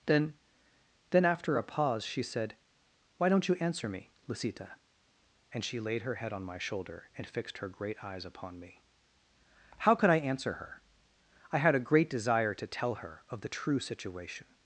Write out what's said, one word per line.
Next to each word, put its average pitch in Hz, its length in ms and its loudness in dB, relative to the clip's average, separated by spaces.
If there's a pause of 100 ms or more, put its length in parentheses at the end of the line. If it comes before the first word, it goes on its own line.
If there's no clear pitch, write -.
Then 151 280 4 (760)
then 180 140 6
after 170 320 2
a 117 60 2
pause, 131 420 0
she - 180 -4
said, 113 320 -4 (640)
"Why 180 120 4
don't 190 180 4
you 185 120 4
answer 165 300 -2
me, 95 220 -8 (160)
Lisita?" 110 480 -6 (760)
And 117 140 -4
she 120 160 -4
laid 110 220 -2
her 123 120 -2
head 110 160 -6
on 98 120 -6
my 90 140 -8
shoulder 87 600 -8
and 110 100 -10
fixed - 300 -6
her 104 100 -6
great 104 360 -6
eyes 95 200 -8
upon 90 360 -12
me. 87 220 -18 (960)
How 220 140 6
could 214 160 6
I 165 80 8
answer 135 360 -2
her! - 280 -12 (680)
I 160 60 2
had 160 180 6
a 127 140 0
great 160 200 6
desire 113 440 2
to 107 140 -6
tell 120 280 -2
her 80 340 -12
of 113 120 -8
the - 80 -8
true 143 300 0
situation. 90 680 -8 (180)